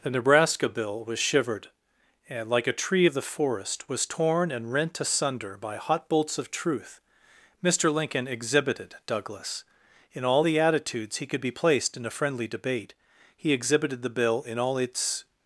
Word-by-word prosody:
The 145 - -4
Nebraska 145 +5 +5
Bill 110 0 -5
was 115 0 -5
shivered, 120 -8 +1 0.6
and, 115 -1 -7
like 120 0 +2
a - - +2
tree 185 -2 +3
of 170 -5 +6
the 135 - -2
forest, 130 - -3
was - - 0
torn 165 +2 +1
and 120 -1 -6
rent 155 +6 -1
asunder 125 -9 0
by 105 0 -8
hot 160 +5 -1
bolts 155 -1 +1
of - - -6
truth... - - -4 0.6
Mister 175 -2 +4
Lincoln 145 -4 -2
exhibited 125 +4 0
Douglas - - -6 0.5
in - - -10
all 130 +5 +4
the 160 -1 +3
attitudes 135 -9 +1
he 145 - -6
could 140 0 -3
be 125 -2 -2
placed 165 0 +2
in 120 - -10
a 110 - -4
friendly 130 -5 -2
debate. 120 -3 -5 0.4
He 155 - -2
exhibited 135 0 +1
the 125 - -3
bill 115 -1 +1
in 120 0 -7
all 130 +2 0
its 125 -1 -1
130 Hz, 175 wpm, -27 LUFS, 120-155 Hz, 0.6 s, of